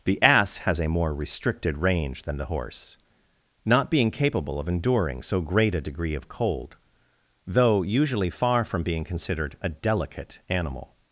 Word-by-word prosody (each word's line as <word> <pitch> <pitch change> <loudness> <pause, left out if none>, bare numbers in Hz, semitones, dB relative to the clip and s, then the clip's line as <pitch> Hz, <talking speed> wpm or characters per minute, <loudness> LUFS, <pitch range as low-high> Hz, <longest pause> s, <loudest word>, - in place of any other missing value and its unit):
The - - 0
ass - - +7
has - - 0
a 80 - 0
more 80 -1 0
restricted 75 +1 -2
range 80 -6 0
than 75 - -6
the 75 - -5
horse, - - -6 0.7
not 125 +4 +4
being 130 -9 +4
capable 75 - -1
of 75 - -6
enduring 90 - 0
so 95 - 0
great 100 +5 +2
a 90 - 0
degree 75 +2 -5
of 70 - -8
cold, - - -4 0.7
though 115 -6 +4
usually 110 -3 +1
far 120 +5 +1
from 85 - -3
being 80 -2 -2
considered 85 -4 -3
a 95 - -2
delicate 105 +8 -4
animal. 80 -7 -4
85 Hz, 160 wpm, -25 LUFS, 75-110 Hz, 0.7 s, ass